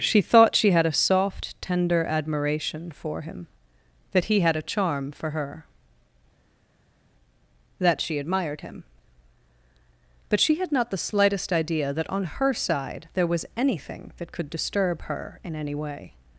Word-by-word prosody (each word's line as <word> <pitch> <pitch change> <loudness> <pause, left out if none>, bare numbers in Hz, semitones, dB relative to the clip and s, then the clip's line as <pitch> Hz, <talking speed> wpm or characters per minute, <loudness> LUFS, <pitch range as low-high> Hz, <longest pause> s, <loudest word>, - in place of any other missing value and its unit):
She 210 - +5
thought 225 +3 +7
she 210 - +6
had 165 -2 +5
a - - 0
soft, 190 +5 +1
tender 175 -2 +1
admiration 155 +1 -2
for 150 +1 -7
him, 120 - -11 0.7
that 185 - +3
he 210 -1 +3
had 165 -3 +3
a 155 - -2
charm 145 -7 -2
for 155 +2 -6
her; 150 0 -6 2.1
that 175 -5 +3
she 155 -3 -1
admired 155 -1 -2
him. - - -12 1.5
But 210 - +3
she 310 -1 +5
had 370 -2 -4
not 245 -4 +1
the 195 - -2
slightest 200 0 +1
idea 160 -4 0
that 160 +2 -3
on 195 0 -2
her 270 - 0
side 165 - -3
there 180 -2 +2
was 170 -1 -1
anything 240 - -2
that 170 - -9
could 170 -4 -6
disturb 175 +2 -1
her 150 - -7
in 165 -3 -7
any 150 -1 -5
way. 145 - -7
170 Hz, 155 wpm, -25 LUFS, 150-195 Hz, 2.1 s, thought